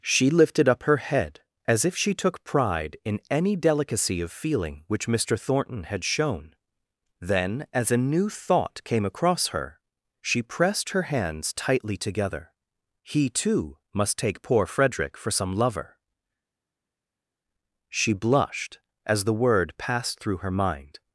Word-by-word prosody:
She 130 +1 +4
lifted 155 -2 +5
up 125 -1 +4
her 150 0 +5
head, 120 - -2 0.3
as 115 -2 +4
if 180 +1 0
she 200 -1 +1
took 185 0 -1
pride 85 - -1
in 105 -1 -3
any 180 +9 +2
delicacy 145 - +1
of 85 -1 -5
feeling 80 - -4
which 105 +2 -3
Mister 115 0 +1
Thornton 135 -6 -2
had 95 +2 -6
shown. 95 - -1 0.6
Then, 100 +8 -1
as 125 -3 +1
a 120 - +5
new 150 +11 +2
thought 185 -4 0
came 115 -3 0
across 170 - +1
her, - - -7 0.4
she 120 - +1
pressed 170 - 0
her 190 -1 0
hands 95 - -3
tightly 110 -7 -1
together: 100 -1 -4 0.5
"He, 145 -3 0
too, 125 - 0 0.2
must - - +1
take - - -2
poor - - +3
Frederick - - +1
for - - -6
some 95 0 0
lover." 120 +4 -2 1.9
(She 110 - +2
blushed 115 +8 0 0.3
as 105 -2 +2
the 110 -1 +1
word 105 -10 +3
passed 125 +1 -2
through 100 -3 -3
her 95 +1 -6
mind.) 90 -7 -3
120 Hz, 150 wpm, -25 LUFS, 95-150 Hz, 1.9 s, lifted